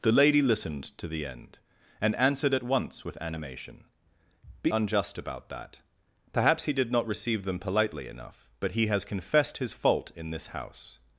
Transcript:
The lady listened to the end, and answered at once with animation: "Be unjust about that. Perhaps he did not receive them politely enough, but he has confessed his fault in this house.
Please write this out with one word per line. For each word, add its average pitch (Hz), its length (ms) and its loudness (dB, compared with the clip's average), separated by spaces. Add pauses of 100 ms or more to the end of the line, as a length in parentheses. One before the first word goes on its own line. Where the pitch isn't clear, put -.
The 117 80 6
lady 143 300 6
listened 101 560 0
to 87 100 -8
the 78 200 -4
end, 60 320 -14 (400)
and 107 160 2
answered 135 400 2
at 127 80 0
once 123 420 -2
with - 160 -8
animation: 73 640 -8 (800)
"Be - 120 2
unjust 107 480 2
about 69 300 -8
that. 60 320 -12 (500)
Perhaps 127 320 4
he 156 80 -2
did 131 220 0
not 120 140 2
receive 107 360 -2
them 92 160 -2
politely 95 480 0
enough, 57 420 -14 (120)
but 95 100 0
he 107 160 2
has 104 160 2
confessed - 540 0
his 127 160 -4
fault - 420 2
in 82 160 -6
this 80 160 -6
house. - 520 -12 (200)